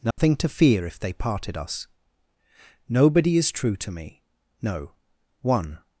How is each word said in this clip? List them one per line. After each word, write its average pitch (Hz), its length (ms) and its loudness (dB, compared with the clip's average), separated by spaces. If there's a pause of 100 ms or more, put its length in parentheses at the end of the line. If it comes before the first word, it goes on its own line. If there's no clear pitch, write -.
Nothing 151 340 2
to 156 120 -2
fear 113 360 4
if 85 140 -12
they 92 140 -6
parted 101 440 -4
us! - 300 -10 (1000)
Nobody 156 480 4
is 165 140 0
true 110 260 -2
to - 140 -10
me. 82 320 -14 (380)
No, 87 320 -6 (480)
one. 87 380 -2 (200)